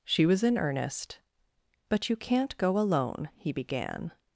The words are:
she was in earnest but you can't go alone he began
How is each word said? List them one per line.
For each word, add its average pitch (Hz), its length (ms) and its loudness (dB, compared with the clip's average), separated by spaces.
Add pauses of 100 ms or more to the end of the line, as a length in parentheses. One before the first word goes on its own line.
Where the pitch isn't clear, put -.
she - 220 2
was 190 180 4
in 240 140 2
earnest 139 600 -4 (680)
but 214 200 0
you 226 60 2
can't 254 420 -2
go 185 200 2
alone 156 580 0
he - 160 -4
began 127 600 -6 (240)